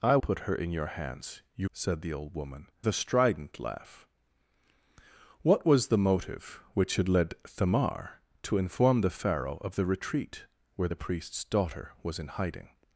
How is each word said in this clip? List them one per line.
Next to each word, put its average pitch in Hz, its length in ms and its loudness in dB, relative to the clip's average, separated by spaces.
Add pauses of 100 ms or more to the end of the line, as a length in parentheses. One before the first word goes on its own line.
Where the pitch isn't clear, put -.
"I 135 140 4
put 110 240 0
her - 140 -2
in 85 180 -4
your 78 240 -4
hands, - 460 -10 (120)
you," 92 180 -4
said 85 280 -4
the 80 120 -6
old 76 240 -8
woman, 71 320 -10 (180)
a 110 60 2
strident 98 680 0
laugh. - 480 -10 (1400)
What 175 240 4
was 143 220 6
the 101 180 4
motive - 560 -2 (120)
which - 220 2
had 92 120 2
led 87 360 4
Thamar - 760 0 (220)
to - 160 0
inform 123 420 4
the 95 100 2
Pharaoh 73 520 -2
of 95 140 -6
the 95 100 2
retreat - 600 -2 (300)
where 90 140 0
the 82 80 -2
priest's - 480 -6
daughter - 480 -2 (100)
was 82 160 -6
in 76 120 -8
hiding? 87 400 -6 (260)